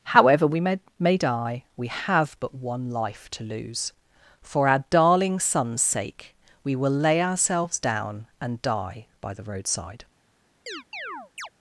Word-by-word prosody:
However 145 +4 +7
we 160 +2 -1
may 185 +2 0 0.2
may 180 +1 +4
die, 120 -4 -2
we 120 -1 -6
have 155 - 0
but - - -7
one 125 -1 -7
life 110 -3 -6
to - - -9
lose. 110 +2 -6 0.5
For 140 -1 0
our 135 0 +4
darling 180 +3 +5
son's 120 -9 +1
sake, - - -1 0.3
we 140 -1 -2
will 135 +1 0
lay 155 +4 +3
ourselves 180 -1 +1
down 105 0 -4 0.2
and 120 -1 -7
die 110 +1 -4
by 100 - -9
the 110 - -15
roadside. 100 -2 -5
130 Hz, 140 wpm, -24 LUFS, 115-165 Hz, 0.5 s, However